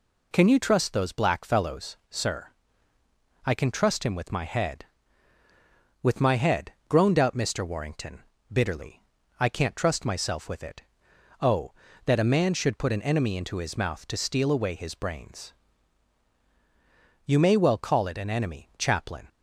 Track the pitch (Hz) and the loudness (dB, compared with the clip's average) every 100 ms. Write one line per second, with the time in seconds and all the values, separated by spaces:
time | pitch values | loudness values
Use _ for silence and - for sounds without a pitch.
0 | _ _ _ - 185 262 - 202 - 107 | _ _ _ 4 6 6 4 2 2 -2
1 | 92 - 101 85 - 110 85 67 - - | -4 0 0 0 0 0 0 -8 -14 -18
2 | _ - 107 127 - _ _ _ _ _ | _ -4 -4 -4 -12 _ _ _ _ _
3 | _ _ _ _ - - 135 - 214 - | _ _ _ _ -4 0 -2 2 0 0
4 | 127 87 - 92 82 123 90 67 - _ | -4 -4 -6 -6 -4 -2 -2 -6 -20 _
5 | _ _ _ _ _ _ _ _ _ _ | _ _ _ _ _ _ _ _ _ _
6 | 127 - 131 127 160 107 - _ _ 156 | -2 2 0 2 2 0 -4 _ _ 4
7 | 202 156 131 123 110 - 87 82 76 - | 4 4 2 0 -4 -4 -6 -6 -8 -12
8 | 80 64 _ _ _ 107 107 80 - - | -14 -16 _ _ _ -2 -2 -4 -10 -18
9 | _ _ _ _ 123 - 127 - 170 - | _ _ _ _ -4 0 -4 0 -2 0
10 | 120 90 - 80 - 92 - - _ _ | -4 -4 -4 -6 -8 -10 -10 -16 _ _
11 | _ _ _ _ 135 95 65 _ - - | _ _ _ _ 2 2 -2 _ -20 -8
12 | - 120 113 143 185 180 143 - 135 107 | 0 2 4 2 2 0 -2 -2 -2 -2
13 | 131 156 120 92 90 95 82 - 92 73 | 0 0 0 -2 -4 -6 -6 -4 -4 -4
14 | - - - 131 135 143 104 85 82 - | -8 -6 -2 0 0 0 -2 -4 -10 -6
15 | 95 76 57 - - _ _ _ _ _ | -6 -6 -14 -18 -20 _ _ _ _ _
16 | _ _ _ _ _ _ _ _ _ _ | _ _ _ _ _ _ _ _ _ _
17 | _ _ - 143 175 214 165 110 - 135 | _ _ 0 4 6 6 4 2 2 0
18 | 95 85 98 113 98 71 - - - 92 | 0 -4 -4 -2 -4 -6 -16 -6 0 0
19 | - 69 - _ | -2 -14 -16 _